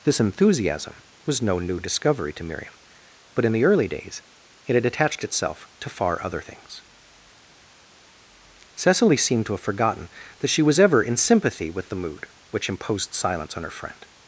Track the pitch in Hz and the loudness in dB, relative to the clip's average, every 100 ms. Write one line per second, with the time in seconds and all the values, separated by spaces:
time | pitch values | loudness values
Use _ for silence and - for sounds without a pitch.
0 | - - 107 - 208 160 92 76 - - | 2 2 2 4 4 4 0 -2 -8 -16
1 | - _ - 135 110 90 90 87 80 - | -20 _ -6 -2 0 0 -2 -4 -4 -2
2 | 147 135 76 - 82 80 - - - - | 0 0 -4 -8 -10 -10 -12 -20 -20 -20
3 | - - - - 117 113 151 202 95 76 | -20 -20 -4 0 2 4 4 4 2 -4
4 | - - - - _ - - 123 117 - | -10 -18 -20 -20 _ -16 0 2 2 -2
5 | 104 - 107 - - 78 - - - - | -4 -4 -6 -4 -4 -8 -18 -16 -16 -4
6 | 92 85 92 82 - - - - - - | -2 -2 -4 -8 -10 -20 -20 -20 -20 -20
7 | - - - - _ - - - _ _ | -20 -20 -20 -20 _ -20 -20 -20 _ _
8 | - - _ - - - - - 175 185 | -20 -20 _ -20 -20 -20 -20 0 2 4
9 | 226 139 - 120 107 98 - 101 113 85 | 4 4 2 0 0 -4 -4 0 0 0
10 | 80 - - - 139 - 151 147 196 135 | -12 -18 -20 -6 -2 2 4 6 6 6
11 | 110 120 - 226 135 - 80 90 - 95 | 4 0 4 4 4 -2 -6 -6 -8 -8
12 | 87 73 - - - 104 - 92 - 101 | -8 -8 -16 -20 -6 -4 -4 -6 -4 -4
13 | - - 92 87 76 - 80 - 80 - | -4 -4 -2 -2 -6 -8 -10 -10 -14 -16
14 | - - | -20 -20